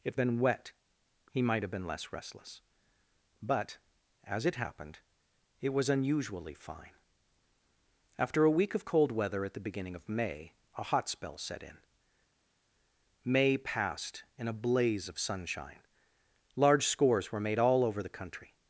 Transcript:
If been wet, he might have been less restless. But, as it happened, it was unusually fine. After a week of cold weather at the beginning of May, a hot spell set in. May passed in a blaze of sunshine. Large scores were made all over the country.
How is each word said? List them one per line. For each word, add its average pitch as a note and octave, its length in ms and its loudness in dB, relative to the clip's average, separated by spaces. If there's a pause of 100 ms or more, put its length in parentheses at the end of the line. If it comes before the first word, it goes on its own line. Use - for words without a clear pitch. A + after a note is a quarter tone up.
If C3 120 -4
been B2 240 2
wet, B2 320 2 (600)
he B2+ 100 0
might A2+ 200 2
have G2 80 -4
been F#2 160 -4
less D#2 260 -8
restless. - 500 -14 (800)
But, A2 360 -2 (460)
as G#2 200 -4
it E3+ 120 0
happened, D2+ 440 -10 (600)
it C#3 100 0
was C3+ 200 0
unusually B2+ 640 0
fine. D#2 360 -16 (1300)
After D#3 260 2
a D#3 60 10
week F3 240 2
of A3 100 -2
cold D3+ 280 4
weather G2 320 0
at G2 100 -6
the - 60 -8
beginning F#2+ 340 -6
of E2+ 140 -12
May, F2+ 460 -4 (220)
a G#2+ 80 -6
hot - 240 0
spell D2+ 300 -10
set - 240 -10
in. D#2 160 -16 (1500)
May C3+ 340 4
passed - 680 -4 (140)
in A#2 100 -4
a A2+ 60 -4
blaze A2+ 540 2
of F2 100 -12
sunshine. E2+ 600 -8 (760)
Large C#3+ 300 6
scores A#2 460 4
were G#2+ 80 -4
made G#2+ 180 0
all B2+ 260 6
over G#2 180 -2
the F2+ 80 -8
country. - 460 -14 (140)